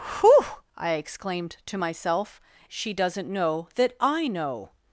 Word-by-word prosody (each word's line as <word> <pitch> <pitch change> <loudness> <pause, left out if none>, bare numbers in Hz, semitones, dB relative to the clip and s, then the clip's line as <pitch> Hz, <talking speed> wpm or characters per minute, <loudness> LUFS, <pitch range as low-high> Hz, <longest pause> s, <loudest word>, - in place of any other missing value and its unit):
"Whew!" 435 +5 +9 0.3
I 165 - -2
exclaimed 170 +2 -6
to 200 - -6
myself, 170 +2 -3 0.3
"she 220 -2 -5
doesn't 190 0 -2
know 165 -4 -2
that 250 0 +1
I 295 +4 +1
know!" 150 - -5
185 Hz, 135 wpm, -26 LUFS, 165-225 Hz, 0.3 s, Whew